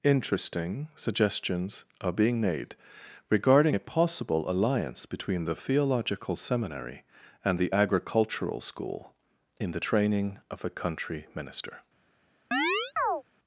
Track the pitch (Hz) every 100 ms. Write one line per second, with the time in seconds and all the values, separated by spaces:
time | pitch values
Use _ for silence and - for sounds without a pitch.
0 | 147 139 - 95 - 87 85 117 151 -
1 | - 104 107 - - 90 92 - - _
2 | 95 90 110 120 104 76 60 - - -
3 | - - _ 107 131 139 151 101 - 160
4 | 170 - - 80 - 92 110 135 71 62
5 | - 90 - 90 80 80 - 139 143 127
6 | - 98 - 85 - 123 98 71 62 65
7 | _ - - _ 101 90 92 101 104 95
8 | - 113 107 - 85 - - - 76 50
9 | - _ _ _ _ _ 98 101 - 110
10 | 104 104 101 98 _ - 90 - 90 80
11 | - 80 - 78 69 - - - _ _
12 | _ _ _ _ _ - 320 403 508 -
13 | 906 605 - _